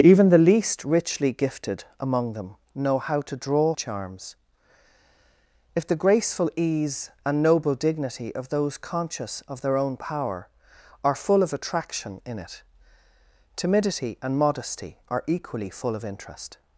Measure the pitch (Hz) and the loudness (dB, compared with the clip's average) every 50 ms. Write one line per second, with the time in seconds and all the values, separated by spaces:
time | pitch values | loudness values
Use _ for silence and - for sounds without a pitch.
0 | - 170 190 185 202 190 175 165 165 175 202 226 202 - - - - 143 160 170 | 12 10 10 10 10 8 8 8 8 8 6 6 2 -2 -6 -6 -2 0 0 0
1 | 165 - - - 143 135 117 - 139 131 - - - - 98 - - - _ _ | 0 -2 -4 -2 -2 -2 0 0 -2 -2 -2 -6 -6 -6 -6 -6 -8 -20 _ _
2 | 131 135 131 123 120 117 107 107 95 92 104 _ _ _ _ 135 139 139 135 131 | -4 -2 0 0 -2 -4 -6 -8 -12 -12 -14 _ _ _ _ -4 -2 0 0 -2
3 | - - 151 147 143 - 143 127 - 139 143 147 156 160 160 - - 120 107 98 | -2 -2 -4 -4 -4 -6 -10 -10 -4 -2 0 2 2 0 0 -4 -6 -6 -6 -6
4 | 98 92 95 95 - - - _ _ _ _ _ _ _ _ _ _ _ _ _ | -8 -8 -10 -14 -16 -18 -20 _ _ _ _ _ _ _ _ _ _ _ _ _
5 | _ _ _ _ _ _ _ _ _ _ _ _ _ _ _ 170 - - 180 156 | _ _ _ _ _ _ _ _ _ _ _ _ _ _ _ -6 -2 -2 -2 2
6 | - 190 208 233 - - - - 180 160 - - 170 165 160 156 151 147 131 - | 4 4 4 4 2 -2 -2 -2 -2 -2 0 -2 0 0 0 0 -2 -2 -4 -8
7 | - - _ _ _ 143 143 147 151 160 165 165 156 151 139 - 156 156 160 156 | -12 -14 _ _ _ -2 0 2 4 4 4 4 4 0 -2 2 0 0 0 0
8 | 143 123 - - 120 110 - - 127 131 147 147 147 147 139 - - - - 170 | -4 -6 -6 -8 -10 -8 -8 -8 -8 -4 -2 -2 -2 -2 -4 -8 -12 -8 -6 -6
9 | 170 160 - - 123 110 - - - - 139 127 - 139 135 135 139 139 131 - | -6 -6 -8 -10 -10 -10 -10 -14 -12 -12 -12 -6 -2 -2 0 0 0 -2 -6 -8
10 | - - 151 147 139 110 95 90 95 _ _ _ _ _ - - - - - _ | -8 -8 -6 -4 -4 -4 -4 -6 -10 _ _ _ _ _ -20 -20 -20 -20 -20 _
11 | - 143 139 - - - 202 196 185 156 151 135 - - - 170 - - - - | 0 0 0 0 0 2 4 4 4 0 -2 -8 -6 -4 -6 -6 -6 -6 -10 -10
12 | - 107 98 - _ 123 117 104 85 - - - _ _ _ _ _ _ - _ | -10 -10 -14 -12 _ -10 -10 -10 -10 -12 -16 -20 _ _ _ _ _ _ -20 _
13 | _ _ _ _ _ _ _ _ _ _ _ - - 175 196 214 202 202 - - | _ _ _ _ _ _ _ _ _ _ _ -4 0 2 2 2 2 0 -2 -2
14 | 135 117 98 _ - 131 135 139 147 147 143 131 117 - - - - 80 - _ | -6 -6 -6 _ -4 -2 0 2 2 2 0 -2 -8 -10 -10 -10 -12 -14 -14 _
15 | _ _ 123 120 - - 165 175 - - - 113 104 92 - - - 123 110 107 | _ _ -4 -4 0 -2 -2 -2 -2 -8 -8 -6 -6 -8 -8 -6 -4 -4 -4 -4
16 | 117 104 98 - - - 76 - - - - _ _ _ _ | -6 -8 -10 -10 -14 -16 -16 -16 -16 -18 -18 _ _ _ _